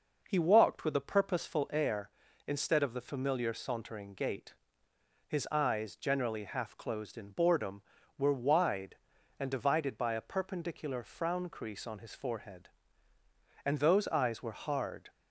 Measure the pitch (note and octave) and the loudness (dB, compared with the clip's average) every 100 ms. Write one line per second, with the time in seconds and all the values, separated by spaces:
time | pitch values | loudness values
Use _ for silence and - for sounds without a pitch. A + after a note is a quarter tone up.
0 | _ _ - F#3 D#3+ A3 E3 - D#3+ C#3 | _ _ -2 0 8 8 8 2 0 0
1 | - G3+ G3 F3 - D#3 C#3 D3 C#3+ G#2 | 2 2 2 -2 0 -2 0 0 0 0
2 | G2+ _ _ _ - C#3+ - D#3 C#3+ A#2+ | -4 _ _ _ -6 -4 2 2 2 -2
3 | - C3 C3+ C3 A#2 A2+ - A#2 - A2 | -6 -4 -2 0 -2 -2 -4 -6 -6 -10
4 | G2+ F#2+ C3+ G2 - _ _ _ _ _ | -10 -4 -4 -4 -10 _ _ _ _ _
5 | _ _ _ D3+ - D3+ C#3 A2 A2 - | _ _ _ -4 -2 0 2 0 -2 -6
6 | C#3+ C#3 B2 A2 G2+ C3 A#2 - - A2 | -2 0 0 -2 -4 -6 -6 -6 -4 -4
7 | G#2 - G2+ G2+ E3+ D#3+ G#2 G2+ _ _ | -6 -10 -10 2 4 4 2 -6 _ _
8 | _ - C#3+ C3+ B2 D#3+ E3 G2 F#2+ - | _ 0 0 2 4 4 4 -2 -6 -16
9 | _ _ _ _ C3+ B2+ C3 D#3 C#3 A2 | _ _ _ _ -4 0 2 2 0 -2
10 | A#2+ A2+ - F#3+ F#3 F3+ E3 - D3 B2+ | -2 -2 -2 -4 -4 -6 -6 -6 -6 -6
11 | A2+ - E3 F3+ F3+ - A2+ G2+ - G#2+ | -6 -4 -2 -2 -6 -6 -8 -6 -8 -10
12 | A2+ - C3 A2+ A2 F2+ - _ _ _ | -12 -8 -4 -4 -8 -16 -18 _ _ _
13 | _ _ _ _ _ - C#3+ D3 D3 G3 | _ _ _ _ _ -6 -2 2 4 4
14 | G3+ D#3 B2 A2+ A#2+ G2+ - C#3 G2+ F#2 | 2 0 0 -2 -8 -6 -4 -2 -2 -6
15 | - _ _ | -16 _ _